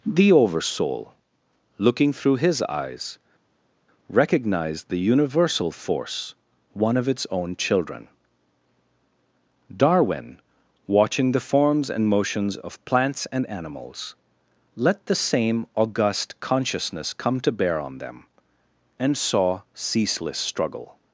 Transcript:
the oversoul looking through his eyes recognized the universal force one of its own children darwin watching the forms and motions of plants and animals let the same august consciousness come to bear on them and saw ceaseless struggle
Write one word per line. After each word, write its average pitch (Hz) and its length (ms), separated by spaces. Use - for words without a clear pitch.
the 190 260
oversoul 82 800
looking 120 340
through 139 260
his 156 260
eyes 67 560
recognized 98 840
the 90 80
universal 131 720
force - 640
one 107 200
of 127 140
its 127 220
own 90 260
children 76 520
darwin 101 680
watching 107 440
the 127 100
forms 147 480
and 110 180
motions 101 500
of - 280
plants 131 480
and 131 160
animals 76 680
let 151 300
the 196 80
same 113 600
august 110 640
consciousness - 760
come 127 260
to 131 120
bear 90 280
on 67 160
them 64 280
and 139 180
saw 92 460
ceaseless - 640
struggle - 560